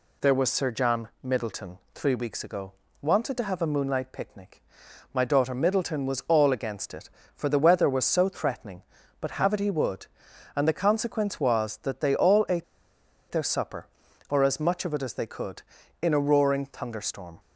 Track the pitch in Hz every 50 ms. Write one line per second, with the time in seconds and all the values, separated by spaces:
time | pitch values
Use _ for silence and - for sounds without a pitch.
0 | _ _ _ _ - 139 135 131 135 120 - - 143 131 117 - 131 120 120 117
1 | 117 - _ _ - 127 127 123 123 110 - - 107 87 92 - _ _ _ -
2 | - 143 131 110 120 110 - - - 101 110 101 98 95 _ _ _ _ _ _
3 | - 147 175 220 233 - 254 - 220 202 190 165 175 156 147 143 139 135 135 131
4 | 127 _ - - 123 - _ 104 92 - - _ _ _ _ - - - - -
5 | - _ - 131 127 120 143 139 127 123 127 123 147 180 185 190 175 - 170 143
6 | 135 131 135 - - - 170 151 147 139 135 113 - 110 104 101 - - - 78
7 | - - _ _ - _ _ - - 143 135 143 143 165 180 170 175 147 131 131
8 | 123 - - 180 185 190 - - - 143 117 - - 107 92 90 _ _ _ _
9 | _ _ _ _ - 151 - - 175 196 208 190 202 208 180 156 131 107 95 -
10 | - _ _ _ - - - - - - - 143 147 151 151 - 190 202 220 214
11 | - 220 - 226 208 202 - - 147 127 117 110 110 107 - - - 139 127 _
12 | - 139 139 - - 180 202 214 208 - 185 170 - _ _ _ _ _ _ _
13 | _ _ _ _ _ _ - 165 147 - - 135 113 - - 87 - _ _ _
14 | _ _ _ _ _ _ 147 143 135 139 135 - 151 165 180 - - 165 147 139
15 | 135 120 - - 117 - - - 117 98 92 - - _ - - - _ _ _
16 | - 170 151 147 143 143 147 143 143 139 139 139 139 - - - 131 123 110 107
17 | - - - - 92 87 82 - _ _ _